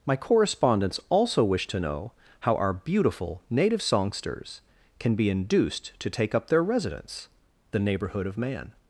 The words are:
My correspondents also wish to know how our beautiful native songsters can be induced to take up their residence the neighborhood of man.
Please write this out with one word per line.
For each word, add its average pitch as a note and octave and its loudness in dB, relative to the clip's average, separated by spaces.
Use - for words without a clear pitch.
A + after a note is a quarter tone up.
My C3+ 2
correspondents C3 2
also G3 4
wish F#2+ 0
to G2+ -4
know D#2+ -4
how A#2 2
our F#2+ 0
beautiful F#2 -2
native G3 2
songsters - -2
can A#2 0
be G#2 2
induced F#2+ 0
to G#2+ -4
take A2 -2
up A#2 0
their E3 4
residence F3+ -4
the G#2+ 0
neighborhood G2 0
of G2 -6
man. A#2 -6